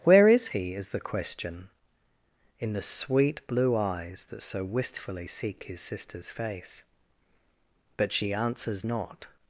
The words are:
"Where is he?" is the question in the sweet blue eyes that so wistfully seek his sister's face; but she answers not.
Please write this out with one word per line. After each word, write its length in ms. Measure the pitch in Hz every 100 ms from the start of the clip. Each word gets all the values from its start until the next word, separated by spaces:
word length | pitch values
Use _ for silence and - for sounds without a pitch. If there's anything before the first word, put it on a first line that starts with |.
"Where 240 | - 196 208
is 220 | 240 -
he?" 240 | 104 90
is 160 | 95 95
the 100 | -
question 680 | - 101 87 - 90 85 92 _ _ _ _ _ _ _ _ _
in 140 | 113
the 80 | 104
sweet 640 | - - - 131 143 151 -
blue 280 | 120 127
eyes 500 | 113 101 87 85 90 -
that 120 | 107
so 220 | - 98
wistfully 640 | 95 117 123 - - 92 87
seek 360 | - 110 95
his 180 | - 90
sister's 480 | - 104 - 90 -
face; 540 | - 113 95 - - _ _ _ _ _ _ _ _ _ _ _ -
but 160 | 104
she 200 | - 101
answers 540 | 101 117 123 - 101
not. 420 | 113 117 92 - - _